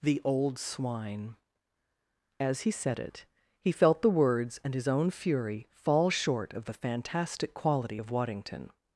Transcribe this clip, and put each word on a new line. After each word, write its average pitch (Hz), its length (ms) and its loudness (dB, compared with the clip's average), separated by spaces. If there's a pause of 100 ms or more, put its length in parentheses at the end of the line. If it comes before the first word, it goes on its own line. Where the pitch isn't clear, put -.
"The 143 200 2
old 135 340 0
swine!" 110 760 -6 (1040)
As 135 220 0
he 220 100 2
said 131 260 -2
it, - 280 -10 (340)
he 185 120 0
felt 160 300 6
the 233 80 6
words 123 540 2
and 139 100 -2
his 131 140 -2
own 147 240 2
fury 120 600 -2
fall 160 380 2
short 127 440 -2
of 110 120 -8
the - 140 -8
fantastic 143 760 -4
quality 127 460 0
of 110 140 -8
Waddington. 104 640 -4 (220)